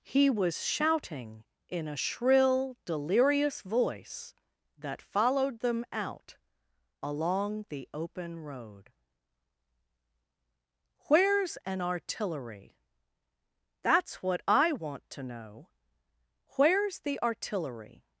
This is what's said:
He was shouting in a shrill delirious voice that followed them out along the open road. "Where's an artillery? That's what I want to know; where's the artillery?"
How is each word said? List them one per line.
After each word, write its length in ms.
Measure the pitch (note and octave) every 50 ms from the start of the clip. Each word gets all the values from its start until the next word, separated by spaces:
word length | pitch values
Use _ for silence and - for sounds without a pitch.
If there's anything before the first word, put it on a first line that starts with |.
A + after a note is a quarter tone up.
He 280 | _ - - C4+ C#4+ C#4
was 340 | A#3+ G#3 F#3 F3 E3 - -
shouting 800 | - - - D4 D#4 E4 D#4 - - D#3+ C3 A#2+ A2 A2 G#2+ - _ _ _ _
in 200 | _ F#3 E3+ D#3
a 80 | D3+ D3
shrill 800 | C#3+ - - - - A#3+ B3+ C4+ C4 C4 C4 C4 C4 C4 C4 B3 _ _
delirious 760 | - E3 D3+ C#3+ D#3 F#3 A3+ B3+ C#4+ C#4+ C#4+ D4 D4 C#4 -
voice 720 | - F#3 G#3 B3 A#3 D#3 A2+ G2+ - - - - - - _ _ _ _ _ _ _ _ _
that 240 | - C#3+ C#3+ C3+ -
followed 580 | - _ _ G3 A3 B3 C#4 C#4 C4 C#4 A#3+ A3
them 260 | - A#3+ A#3 A#3 A#3+ _
out 460 | - A3 G3 C#3+ A2 - _ - - _ _ _ _ _ _ _ _ _ _ _ _ _
along 640 | - D3 D3 D3 D#3+ F3 F#3 G3 G3+ G#3 G#3+ G#3+ G#3+ _
the 180 | D3 C#3 - _ -
open 460 | D3+ E3 E3 _ F#3+ F3 E3+ E3+ E3
road. 520 | D#3 D3+ C#3 B2+ A#2 A2 G2+ G2 G2 - _ _ _ _ _ _ _ _ _ _ _ _ _ _ _ _ _ _ _ _ _ _ _ _ _ _ _ _ _ _ _ _ _ _ _ _ _ _ _ _ _ _ _
"Where's 500 | - D4 F4 F#4+ G4+ G4+ G4+ G4 - - - _
an 160 | F#3+ F#3+ F#3
artillery? 960 | F3+ F3+ F3+ F3 _ - - - A3 F#3 D#3+ C#3+ B2 A#2 G#2+ G2 - - _ _ _ _ _ _ _ _ _ _ _ _ _ _ _ _ _ _ _ _ _ _
That's 400 | - A#3 C4+ F4+ - - - -
what 200 | - F#3 F3+ F3 _
I 260 | - G#3 B3 D#4 F4 D#4
want 360 | E3 D#3+ D3 D3 - _ _
to 120 | - D3 C3
know; 460 | B2+ A#2+ A#2 A2+ G#2+ G#2 A#2 F3 _ _ _ _ _ _ _ _ _ _ _ _ _ _ _ _ _ -
where's 420 | - C#4 D#4+ F#4 G4+ G#4 G4+ - -
the 200 | _ C#4+ C#4+ -
artillery?" 840 | - A#3 A3 _ - - A3 F#3+ E3 C3+ A#2+ A2+ G#2+ A2 A2 - _ _ _ _